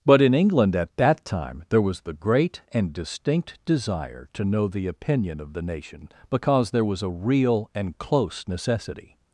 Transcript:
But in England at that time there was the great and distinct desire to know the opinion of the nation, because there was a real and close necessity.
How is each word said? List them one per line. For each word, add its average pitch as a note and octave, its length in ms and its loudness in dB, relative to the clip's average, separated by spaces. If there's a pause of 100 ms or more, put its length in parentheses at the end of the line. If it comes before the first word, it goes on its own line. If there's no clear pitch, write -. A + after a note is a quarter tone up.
But C#3 160 8
in C3 120 6
England C#3 420 4
at E2+ 220 -4
that C#3+ 260 2
time D2 460 -8
there A2 120 4
was F#2+ 200 -2
the E2 120 -10
great A2+ 500 0 (100)
and F#2+ 220 0
distinct - 720 -4
desire D#2+ 680 -4
to G#2+ 100 -4
know G#2 220 2
the F#2+ 200 -4
opinion F2+ 540 -2
of D2+ 120 -12
the E2+ 100 -6
nation, D#2+ 460 -10 (220)
because C3 400 2
there A#2 140 2
was G2 180 -2
a F#2+ 80 -2
real A#2 640 0
and F#2+ 240 -6
close - 500 -2
necessity. - 680 -6 (160)